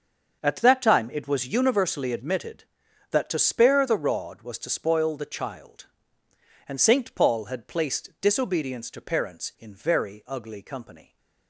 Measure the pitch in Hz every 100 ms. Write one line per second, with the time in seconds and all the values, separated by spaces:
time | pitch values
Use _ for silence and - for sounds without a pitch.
0 | _ _ _ _ 147 147 240 254 233 151
1 | 113 147 135 139 120 214 262 208 185 -
2 | 127 117 135 185 95 65 _ _ _ _
3 | _ - - 156 - - 247 277 262 208
4 | 143 110 87 90 117 117 143 - 160 160
5 | 160 147 147 - 123 90 73 - - _
6 | _ _ _ _ _ _ - 135 - 269
7 | - - 151 113 101 123 - 170 151 -
8 | - _ 202 208 226 175 135 127 113 -
9 | - 165 104 87 - _ 113 95 156 160
10 | 104 107 - 131 110 104 - 131 113 82
11 | 76 _ _ _